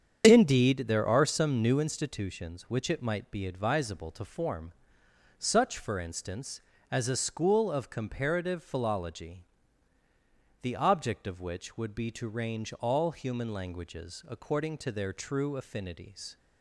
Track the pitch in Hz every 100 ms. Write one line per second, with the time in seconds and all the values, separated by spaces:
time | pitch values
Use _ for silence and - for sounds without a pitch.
0 | _ _ 220 233 165 131 127 135 113 110
1 | 107 123 151 - 156 127 113 135 156 -
2 | 147 - 98 - 85 - - 123 - 165
3 | 120 104 - 104 95 90 107 151 117 87
4 | 82 - 101 - 165 90 82 - _ _
5 | _ _ _ _ - 214 254 - - 98
6 | 85 - - 98 143 - _ _ _ 131
7 | 120 127 - - 175 214 214 147 - -
8 | 107 - 143 175 175 180 - 135 113 104
9 | 85 82 82 90 - _ _ _ _ _
10 | _ _ _ _ _ _ 127 104 160 196
11 | 127 101 104 90 90 87 - - 113 101
12 | 113 - 117 110 113 110 110 - 117 139
13 | 170 - 131 120 117 101 92 87 85 -
14 | 85 - - 123 - 147 156 151 139 104
15 | 98 92 - 139 143 139 - - 92 85
16 | 92 98 - - _ _